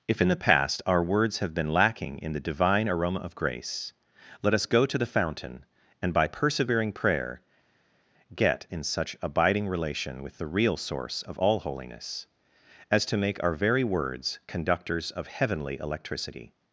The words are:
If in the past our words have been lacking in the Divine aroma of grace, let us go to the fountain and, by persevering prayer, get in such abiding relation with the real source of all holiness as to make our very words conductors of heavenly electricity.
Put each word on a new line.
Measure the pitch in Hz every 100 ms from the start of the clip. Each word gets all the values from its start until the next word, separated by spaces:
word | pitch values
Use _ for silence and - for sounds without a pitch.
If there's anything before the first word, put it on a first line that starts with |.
| -
If | 110
in | 90
the |
past | 90 - 73 69 -
our | - 90
words | 85 104 110 -
have | 90
been | 80 78
lacking | 82 107 110 69 69
in | 80
the | 76
Divine | 76 73 90 101 110
aroma | 87 87 92
of | 87
grace, | - 73 62 - - - _ _ _ - -
let | 104
us | 104
go | - 117
to | 135 131
the |
fountain | 120 113 85 76 64 64 - _ _ _
and, | 90
by | 82 78
persevering | - 147 - 123 117 110
prayer, | - 110 76 62 62 _ _ _ _ _ _ _ _ _
get | - 101 64 -
in | 87
such | 71 - 80 -
abiding | 80 78 85 104 101
relation | 90 80 71 - 65
with | 69 -
the | 80
real | 90 113 80
source | - 71 62 -
of | - 80
all | 95 107
holiness | 76 67 62 58 - - - _ _ _ _ - -
as | 107 -
to | 107
make | 101 101
our | 87
very | 76 104 127
words | 120 90 67 64 - - -
conductors | 92 82 87 - 85 -
of | - 80
heavenly | - 127 85 69 67
electricity. | 76 78 - - - 64 57 _ _